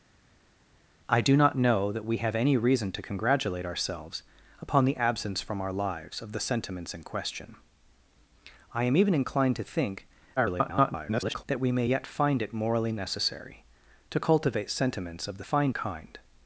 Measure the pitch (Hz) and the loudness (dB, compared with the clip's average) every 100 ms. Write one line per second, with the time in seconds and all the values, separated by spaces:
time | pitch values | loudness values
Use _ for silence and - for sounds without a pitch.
0 | _ _ _ _ _ _ _ _ _ _ | _ _ _ _ _ _ _ _ _ _
1 | - 117 117 139 143 131 123 107 101 107 | 0 2 6 6 6 4 4 4 2 -2
2 | 107 113 113 113 131 131 120 131 101 - | -2 0 0 2 2 4 4 2 0 -6
3 | - 98 113 139 107 90 90 85 - 82 | -6 -2 0 2 0 -4 -4 -4 -4 -6
4 | 80 - - - - - - 139 131 139 | -10 -14 -16 -20 -20 -16 0 4 4 2
5 | 120 117 107 95 - 101 95 95 101 82 | 0 0 -4 -6 -4 -4 -2 -2 -2 -4
6 | 82 - 110 104 - 120 - 90 85 87 | -10 -12 -8 -6 -2 -2 -2 -8 -8 -10
7 | 82 104 - - - - _ _ _ _ | -8 -6 -6 -10 -14 -18 _ _ _ _
8 | _ _ _ _ - - - 120 123 143 | _ _ _ _ -20 -20 -8 -2 4 4
9 | 202 156 123 139 131 120 104 - 113 98 | 4 4 2 2 2 2 -2 -2 -2 -4
10 | - _ _ - 113 87 85 - 135 80 | -14 _ _ -2 0 0 0 2 0 0
11 | 78 110 95 - - 127 127 123 120 131 | -2 -2 -2 -6 -4 0 2 2 2 0
12 | - - 147 139 107 113 110 117 113 110 | -2 0 2 2 -2 -2 0 2 0 -2
13 | 95 - - - - - _ _ _ - | -4 -2 -4 -4 -14 -18 _ _ _ -20
14 | _ - - 156 139 107 104 - 131 117 | _ -2 4 4 4 -2 -4 -2 0 0
15 | 87 85 - 98 104 147 143 - 107 80 | -8 -8 -10 -10 -2 0 2 -2 -6 -8
16 | - - - _ | -12 -20 -20 _